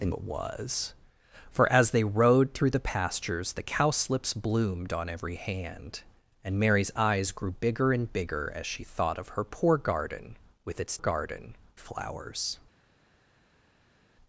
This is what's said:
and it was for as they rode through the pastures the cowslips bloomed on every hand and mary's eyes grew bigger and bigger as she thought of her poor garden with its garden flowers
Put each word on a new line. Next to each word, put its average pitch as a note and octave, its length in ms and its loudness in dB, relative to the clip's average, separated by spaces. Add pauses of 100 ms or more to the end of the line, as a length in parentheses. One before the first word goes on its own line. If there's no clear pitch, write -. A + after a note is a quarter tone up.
and F2+ 140 0
it - 120 -4
was - 720 -6 (580)
for - 200 4
as B2+ 200 8
they A#2 100 4
rode A#2+ 520 6
through C3+ 180 2
the C3 80 2
pastures F2+ 720 -4
the F#2 100 -6
cowslips - 720 2
bloomed G#2 580 0
on E2+ 160 -4
every E2+ 280 -6
hand - 680 -8 (420)
and G2 140 0
mary's G#2 360 4
eyes G#2 360 2
grew G2 200 -4
bigger A#2+ 420 0
and A#2+ 180 0
bigger D#2 440 -4
as E2 100 -8
she - 180 -8
thought E2 360 -2
of F2+ 100 -10
her G#2+ 160 -4
poor E3 320 2
garden D#2+ 640 -4 (260)
with - 160 -8
its - 160 -2
garden - 600 -4 (220)
flowers - 840 -8 (1700)